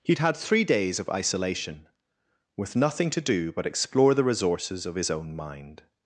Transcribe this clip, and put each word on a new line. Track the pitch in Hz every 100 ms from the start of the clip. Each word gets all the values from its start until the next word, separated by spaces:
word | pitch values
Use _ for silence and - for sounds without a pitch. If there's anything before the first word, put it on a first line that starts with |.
He'd | - 156
had | 160
three | 160 - 220
days | 190 117 95 90
of | 90
isolation, | 95 95 95 92 92 - 76 80 _ _ _ _ _ _ -
with | 101
nothing | 120 147 - 170
to | 170
do | 143 95 82
but | - -
explore | - - 131 135
the | 139
resources | 127 110 92 87 - 92 90
of |
his | 87 85
own | 80 80
mind. | 80 76 71 71 78 _ _